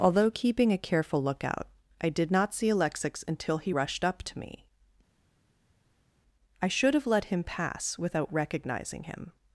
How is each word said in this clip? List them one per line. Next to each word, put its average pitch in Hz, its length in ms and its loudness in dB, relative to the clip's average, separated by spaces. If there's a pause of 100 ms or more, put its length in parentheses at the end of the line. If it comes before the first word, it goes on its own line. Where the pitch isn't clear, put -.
Although 196 300 6
keeping 233 420 4
a 190 60 0
careful 156 420 0
lookout, 139 460 -2 (340)
I 165 80 0
did 160 220 0
not 190 240 2
see 226 140 0
Alexix 160 580 0
until 160 320 -2
he 185 120 -4
rushed 143 380 -2
up 185 200 -2
to - 140 -12
me. - 280 -14 (1900)
I 185 60 0
should 262 260 2
have 294 140 0
let 214 180 2
him 175 180 0
pass - 540 -6
without 170 340 -2
recognizing 151 760 -4
him. - 280 -12 (240)